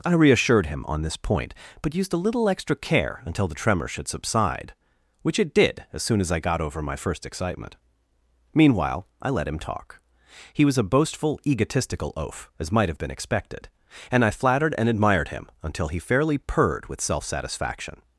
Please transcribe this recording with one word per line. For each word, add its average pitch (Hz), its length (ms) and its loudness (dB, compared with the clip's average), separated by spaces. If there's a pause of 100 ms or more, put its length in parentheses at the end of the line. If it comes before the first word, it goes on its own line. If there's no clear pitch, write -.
"I 175 80 2
reassured 123 540 6
him 69 200 -8
on 76 140 -2
this 78 160 -4
point, - 360 -2 (280)
but 151 140 -6
used 185 180 -2
a 175 100 -2
little 226 260 0
extra 185 260 -2
care - 500 -2
until 92 220 -2
the 76 60 -6
tremor 90 340 0
should - 200 -10
subside; - 680 -2 (480)
which 165 160 -2
it 180 160 0
did - 380 4
as - 100 -8
soon 104 200 4
as 87 100 0
I 85 80 0
got 85 220 0
over 78 200 -4
my 71 140 -4
first - 300 -6
excitement. - 500 -8 (800)
Meanwhile 95 540 4 (140)
I - 60 -6
let 90 200 -2
him 78 120 -4
talk - 400 -10 (540)
he 147 100 4
was 139 140 4
a 117 60 2
boastful, 143 600 0
egotistical 113 680 -2
oaf, - 420 -10
as 85 140 -4
might 107 160 4
have 80 100 -6
been 69 120 -6
expected - 580 -6 (420)
and 123 140 4
I 107 60 4
flattered 139 480 0
and 113 100 2
admired 104 400 2
him 52 220 -10 (120)
until 78 260 -4
he 82 120 -4
fairly 147 380 0
purred - 480 0
with - 160 -10
self - 240 -2
satisfaction. - 760 -8 (180)